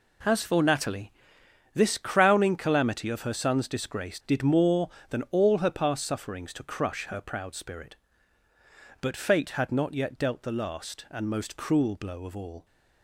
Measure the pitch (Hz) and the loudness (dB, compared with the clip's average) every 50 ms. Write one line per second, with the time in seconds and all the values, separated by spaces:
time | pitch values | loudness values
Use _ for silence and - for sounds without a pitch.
0 | _ _ _ _ - 208 226 214 - - 175 170 156 151 156 135 - 117 95 98 | _ _ _ _ 0 0 2 2 2 2 2 4 6 4 4 2 0 -4 -4 -6
1 | 104 - _ _ _ _ _ _ _ _ _ _ _ _ _ 170 214 - - - | -10 -14 _ _ _ _ _ _ _ _ _ _ _ _ _ 2 2 2 2 -6
2 | - - - 196 185 196 208 208 202 190 185 165 - 156 151 147 131 117 104 - | -6 0 4 6 8 8 8 6 6 2 2 0 2 2 4 4 4 2 0 -2
3 | - 110 117 - - 123 113 - - 135 127 131 123 - - 113 - - - 104 | -4 -4 -6 -4 -4 -6 -6 -2 0 0 2 2 0 -2 -4 -6 -6 -6 -6 -6
4 | 90 90 - - _ - 139 135 131 139 156 165 170 175 175 175 175 165 - - | -6 -6 -10 -14 _ -2 -2 2 2 4 4 6 6 4 4 2 0 -4 -8 -20
5 | - _ - 120 123 _ - 180 196 214 214 175 180 180 - - 160 147 143 139 | -12 _ -6 -6 -4 _ 2 4 4 4 4 4 0 -2 0 0 0 0 0 -2
6 | - - 143 - - - 98 90 87 87 - - - - - - 151 113 - - | -4 -4 -4 -6 -6 -10 -10 -8 -10 -12 -12 -14 -12 -12 -4 -2 -2 -2 -2 -6
7 | - - 98 101 - - - 101 95 95 - - - - 87 82 78 - - _ | -10 -8 -10 -10 -10 -8 -8 -8 -8 -8 -12 -12 -12 -12 -12 -12 -14 -16 -20 _
8 | _ _ _ _ _ _ _ _ _ _ _ _ _ _ - - - - - _ | _ _ _ _ _ _ _ _ _ _ _ _ _ _ -20 -20 -20 -20 -16 _
9 | - 131 - - - - 202 170 - - - - 127 - 123 131 147 - - 135 | -6 -6 -6 -4 2 4 4 4 4 -2 -2 -4 -2 0 0 -2 -2 -2 -2 -4
10 | 135 - 131 _ 143 127 120 - - 123 117 117 113 90 82 82 - - - - | -4 -4 -4 _ -2 -2 -2 -4 -6 -6 -4 -4 -4 -4 -6 -10 -12 -12 -14 -14
11 | - _ - 113 110 107 110 110 107 - - - - - 156 151 135 110 101 - | -16 _ -8 -6 -4 -2 -2 -4 -4 -6 -12 -12 -2 2 2 2 2 2 -2 -4
12 | 110 95 90 87 92 90 90 101 95 87 85 85 _ _ _ _ _ _ _ _ | -8 -10 -8 -10 -10 -10 -10 -10 -10 -10 -12 -14 _ _ _ _ _ _ _ _